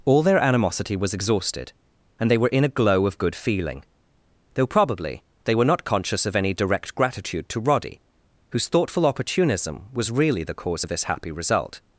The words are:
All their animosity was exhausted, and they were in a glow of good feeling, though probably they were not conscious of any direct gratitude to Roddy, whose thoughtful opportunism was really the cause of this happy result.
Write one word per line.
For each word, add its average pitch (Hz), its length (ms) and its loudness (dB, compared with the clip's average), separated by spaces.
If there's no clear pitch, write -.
All 143 180 6
their 190 160 4
animosity 113 560 0
was 98 180 -2
exhausted, 98 600 -2
and 113 100 0
they 117 80 4
were 117 120 2
in 135 140 2
a 147 60 2
glow 101 360 2
of 98 120 -2
good 87 180 -2
feeling, 85 480 -4
though 131 120 2
probably 90 560 0
they 117 100 2
were 120 100 4
not 151 200 2
conscious 98 400 -2
of 101 120 -2
any 98 160 0
direct 95 420 -2
gratitude 101 540 -4
to 113 120 -4
Roddy, 135 400 -2
whose - 160 -2
thoughtful 170 380 2
opportunism 123 880 0
was 113 180 -2
really 127 320 2
the 78 120 -6
cause 87 300 -4
of 85 60 -8
this 85 180 -4
happy 82 260 -4
result. 82 500 -2